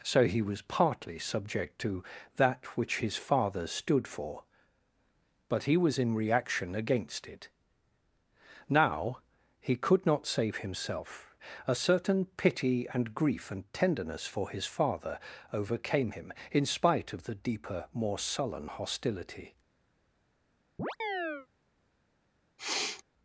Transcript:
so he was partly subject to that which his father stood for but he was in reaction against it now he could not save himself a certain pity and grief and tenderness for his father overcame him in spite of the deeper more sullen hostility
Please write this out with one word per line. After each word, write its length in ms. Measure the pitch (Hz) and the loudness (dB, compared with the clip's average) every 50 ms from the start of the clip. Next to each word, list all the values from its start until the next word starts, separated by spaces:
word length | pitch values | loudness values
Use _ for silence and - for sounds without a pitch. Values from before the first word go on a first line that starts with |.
| - | -6
so 220 | - - 139 123 | 4 6 6 6
he 160 | 87 98 117 | 6 4 2
was 200 | 107 101 101 - | 0 0 -2 -4
partly 580 | - - - - 180 156 127 - - - 85 82 | -6 -6 2 2 4 4 2 -2 -8 -12 -10 -8
subject 600 | - - - 110 101 104 - 98 87 - _ - | -6 -4 -4 -4 -4 -2 -4 -4 -4 -4 _ -4
to 240 | - 107 98 90 - - - - - - _ | -2 -2 -2 -2 -6 -10 -16 -16 -18 -12 _
that 420 | - 135 127 127 - - - - | 4 4 4 4 0 -10 -6 -4
which 220 | - 117 - - - | -4 -2 -2 -2 -2
his 180 | 123 110 - | -2 -2 -2
father 500 | - - - 147 135 110 98 90 - - | -4 0 2 2 4 4 2 0 -2 -4
stood 400 | - - - - - 151 131 110 | -4 -6 -6 0 2 2 2 2
for 380 | - - - 76 76 71 - - _ _ _ _ _ _ _ _ _ _ _ _ _ _ _ _ _ _ _ _ | -2 -8 -8 -6 -6 -8 -10 -14 _ _ _ _ _ _ _ _ _ _ _ _ _ _ _ _ _ _ _ _
but 180 | _ 120 110 | _ 0 0
he 140 | - 135 151 | 4 4 4
was 220 | 180 175 156 127 139 | 6 6 4 4 4
in 160 | 123 117 113 | 2 2 2
reaction 600 | 110 110 107 110 123 123 - - - 98 87 92 | 2 2 4 2 2 2 0 -4 -4 -2 -2 -4
against 520 | 107 113 123 135 117 87 - - - - | -4 0 2 2 0 0 -4 -10 -12 -10
it 220 | - - - - - _ _ _ _ _ _ _ _ _ _ _ _ _ _ _ _ _ _ - - - - - - | -12 -14 -16 -18 -20 _ _ _ _ _ _ _ _ _ _ _ _ _ _ _ _ _ _ -20 -20 -20 -20 -4 2
now 520 | 139 151 156 120 76 78 87 117 131 - _ _ _ _ _ _ _ _ | 4 6 6 4 2 -2 -2 -4 -4 -6 _ _ _ _ _ _ _ _
he 160 | - - 127 | -2 -2 -2
could 320 | - - - 185 185 - | 0 4 4 4 6 6
not 200 | 170 151 143 - | 2 2 2 0
save 300 | - - - 117 110 - | -2 0 0 0 0 -2
himself 760 | - - 98 90 - - - 98 78 73 - - - - - - _ - - - - - | -4 -6 -6 -6 -6 -4 -4 -4 -6 -6 -10 -14 -18 -18 -20 -20 _ -18 -16 -16 -6 0
a 80 | - 127 | 0 0
certain 520 | - - - 180 175 - - 190 190 185 | 2 4 4 4 4 4 2 2 2 2
pity 600 | - _ - - 180 - - - 127 127 123 120 - | -2 _ 2 2 2 2 4 0 0 0 0 -2 -2
and 220 | - 123 120 110 107 | 0 0 0 0 0
grief 360 | - 156 147 123 - - - | 2 2 2 2 0 -4 -8
and 200 | 104 95 92 _ | -8 -8 -8 _
tenderness 540 | - - 180 190 160 110 90 80 78 80 - | 0 2 2 2 4 0 -2 -4 -6 -6 -8
for 240 | - - 107 95 - | -6 -4 -4 -4 -2
his 160 | - 98 - | -4 -6 -6
father 520 | - - - 156 135 98 85 - 80 73 - - - - - - - | -6 0 2 2 2 2 -2 -4 -8 -8 -8 -10 -16 -16 -18 -10 -6
overcame 580 | - 107 104 107 117 110 - - - 147 127 104 | -4 -4 -2 -2 -2 -4 0 0 0 2 2 0
him 220 | - 87 78 87 - - - - | -4 -8 -12 -14 -14 -16 -14 0
in 160 | - 147 143 | 0 2 2
spite 480 | - - - - 170 165 113 - - - | 2 0 4 4 4 4 4 -2 -4 -10
of 100 | 92 - | -8 -6
the 120 | - 113 | -8 -8
deeper 520 | 101 - 123 113 107 - - 101 85 80 - | -4 -2 -2 -2 -2 -4 -6 -6 -6 -6 -6
more 260 | - 120 110 104 101 | -4 -2 -2 0 0
sullen 500 | - - - - - 139 117 76 73 73 | -2 -4 -4 -2 -2 -2 -2 -2 -6 -8
hostility 920 | 76 - - 101 - - - - 131 107 87 82 - - - - - _ _ _ _ _ _ _ _ _ _ _ _ _ _ _ _ _ _ _ _ _ _ _ _ _ - - - - _ 440 415 392 359 339 320 302 277 262 _ _ _ _ _ _ _ _ _ _ _ _ _ _ _ _ _ _ _ _ _ _ - - - - - - - - - _ _ _ _ | -10 -6 -6 -6 -6 -6 -2 -2 -2 -2 -2 -8 -10 -12 -14 -14 -16 _ _ _ _ _ _ _ _ _ _ _ _ _ _ _ _ _ _ _ _ _ _ _ _ _ -8 -8 -8 -6 _ -4 -2 0 0 0 -2 -4 -6 -8 _ _ _ _ _ _ _ _ _ _ _ _ _ _ _ _ _ _ _ _ _ _ -12 -8 -4 -4 -2 -2 -4 -6 -10 _ _ _ _